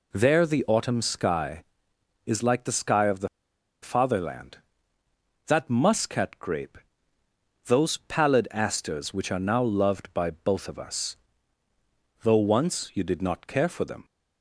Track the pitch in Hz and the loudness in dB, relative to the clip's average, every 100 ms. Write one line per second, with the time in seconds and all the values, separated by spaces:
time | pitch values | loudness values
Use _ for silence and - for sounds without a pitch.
0 | _ 98 127 160 165 151 - 110 120 120 | _ 2 4 4 2 0 2 2 2 -2
1 | - - 101 85 73 78 _ _ _ _ | -2 -2 0 0 -4 -10 _ _ _ _
2 | _ _ - 110 120 123 - - - 104 | _ _ -4 0 0 0 -2 -6 0 2
3 | 104 95 98 _ _ _ _ _ - 123 | 2 0 -6 _ _ _ _ _ -4 -2
4 | 131 104 80 62 65 - _ _ _ _ | 0 0 -4 -10 -16 -20 _ _ _ _
5 | _ _ _ _ - 156 - 120 180 226 | _ _ _ _ -2 -2 2 2 2 2
6 | - - 98 - - 78 67 - _ _ | -2 -2 -4 -6 -6 -6 -6 -16 _ _
7 | _ _ _ _ _ _ - 123 160 - | _ _ _ _ _ _ 0 2 2 -4
8 | _ - 147 127 104 104 107 - - 76 | _ 0 4 4 2 -2 -2 -2 -6 -8
9 | 71 95 - 92 95 120 123 101 101 98 | -6 -6 -4 -2 0 0 0 2 0 0
10 | - - 87 80 - 98 - 69 - - | -6 -4 -4 -2 -2 -2 -4 -12 -10 -8
11 | - - _ _ _ _ _ _ _ _ | -8 -10 _ _ _ _ _ _ _ _
12 | _ _ 113 110 104 107 175 - - - | _ _ 2 4 4 2 2 -4 -6 -6
13 | 90 85 92 82 - 135 170 - - - | -2 -2 -2 -4 -4 -2 -2 -2 -8 -8
14 | - _ _ _ | -18 _ _ _